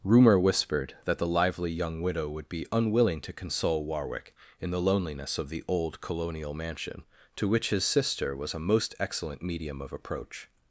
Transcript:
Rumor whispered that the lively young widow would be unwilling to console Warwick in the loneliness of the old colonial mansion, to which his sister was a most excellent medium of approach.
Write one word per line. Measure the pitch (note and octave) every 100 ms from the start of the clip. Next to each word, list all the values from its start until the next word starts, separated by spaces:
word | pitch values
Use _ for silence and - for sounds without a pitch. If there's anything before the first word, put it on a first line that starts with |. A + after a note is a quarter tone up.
Rumor | F#2+ A#2+ A#2+ G2
whispered | F#2+ - - D2+ C2 -
that | - E2+
the | E2+
lively | E2+ F2+ F2+ F2
young | E2 E2+ D#2+
widow | F2+ E2 D2+
would | D#2 D2+
be | E2 -
unwilling | A2+ A2+ A2 A2+ D#2+
to | -
console | - E2+ - F2+ D#2+
Warwick | D2+ D#2 C2+ B1 - _ - _
in | F2
the | F2+
loneliness | F#2 G2 F2 C#2+ C#2+ -
of | D2
the | D#2+ -
old | F2+ E2 -
colonial | - E2 E2+ D#2+ D2
mansion, | D2+ E2 D#2+ - - - _ _
to | - G2+
which | A2+ -
his | G2
sister | - C#3+ - - C#2+
was | C#2 D2+
a | E2
most | E2+ A2 - -
excellent | G2 - D#2+ C#2
medium | F2+ E2+ D#2 C#2
of | C2
approach. | D2 - C#2 A#1 - - _ _